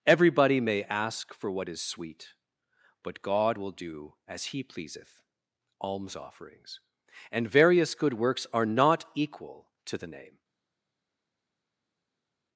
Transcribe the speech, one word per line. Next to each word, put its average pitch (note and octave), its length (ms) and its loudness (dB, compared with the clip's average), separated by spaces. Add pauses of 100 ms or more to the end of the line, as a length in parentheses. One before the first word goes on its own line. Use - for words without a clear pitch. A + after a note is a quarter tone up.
Everybody D3+ 540 6
may G#2+ 240 0
ask - 480 -4
for - 200 -6
what F#2 180 -6
is E2+ 100 -10
sweet, - 540 -10 (680)
but - 180 -12
God G#2+ 380 0
will G2 160 -8
do D#2 420 -12 (140)
as F2+ 180 -10
He C3+ 160 -8
pleaseth. - 600 -14 (580)
Alms G2 340 -8
offerings - 680 -18 (500)
and A#2 180 -4
various D#3+ 460 6
good D3 180 0
works A#2+ 400 -2
are A2+ 120 2
not C3+ 400 4 (100)
equal D#2 560 -8 (140)
to - 120 -8
the F2+ 100 -10
Name. C#2+ 320 -18 (2250)